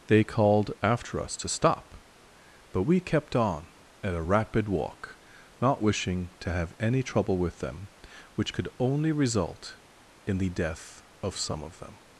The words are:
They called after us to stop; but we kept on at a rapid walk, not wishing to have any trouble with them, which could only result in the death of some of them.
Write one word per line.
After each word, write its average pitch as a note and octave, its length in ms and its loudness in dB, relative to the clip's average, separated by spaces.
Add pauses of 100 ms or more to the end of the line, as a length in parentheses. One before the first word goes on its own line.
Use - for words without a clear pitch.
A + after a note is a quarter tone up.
They A2 160 8
called G#2 580 4
after A2 380 0
us - 180 -8
to - 120 -8
stop; - 540 -2 (680)
but F#2 120 0
we E3+ 160 4
kept - 360 -2
on F#2 320 0 (360)
at F#2 120 -2
a E2 80 -2
rapid G#2+ 480 0
walk, - 500 -4 (420)
not B2 220 2
wishing F2+ 580 0
to F2+ 100 -6
have E2+ 280 -4
any B2 240 0
trouble F#2+ 360 0
with F2 200 -2
them, F#2 300 -8 (460)
which - 200 -2
could - 160 -4 (100)
only C#3+ 320 0
result A#2 680 0 (480)
in G2 100 0
the F#2+ 120 0
death - 540 -4 (200)
of G2 140 -6
some F#2 260 -6
of D#2+ 160 -14
them. - 180 -18 (220)